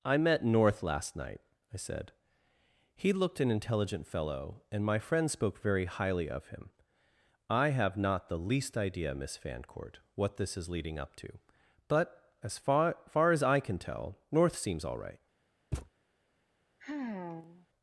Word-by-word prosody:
"I 135 +1 +4
met 160 -2 +5
North 110 -2 +6
last 70 -1 -2
night," - - -9 0.3
I - - -9
said. - - -7 0.8
"He 195 +2 +3
looked 185 -3 0
an 135 -4 +4
intelligent 105 -2 -1
fellow, 75 -3 -5
and 105 -1 -2
my 105 0 +3
friend 160 +8 +1
spoke 110 -8 -1
very 95 -3 +2
highly 90 -2 -1
of - - -7
him. - - -15 0.8
I 135 +7 +5
have 105 -9 +1
not 95 -2 +1
the 85 - -3
least 130 +8 -1
idea, 90 -8 -2
Miss 70 0 -7
Fancourt, - - -11 0.2
what 100 0 -1
this 100 -1 -3
is 90 -2 -7
leading 80 -2 -5
up 70 - -9
to, - - -14 0.5
but, - - 0
as - - -6
far 155 +5 +4
far 160 +2 +6
as 160 -3 +4
I 140 +1 +6
can 110 -9 -4
tell, 90 +2 -8 0.2
North 170 +2 +5
seems 170 - -3
all - - -4
right." - - -11
105 Hz, 155 wpm, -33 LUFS, 90-140 Hz, 0.8 s, North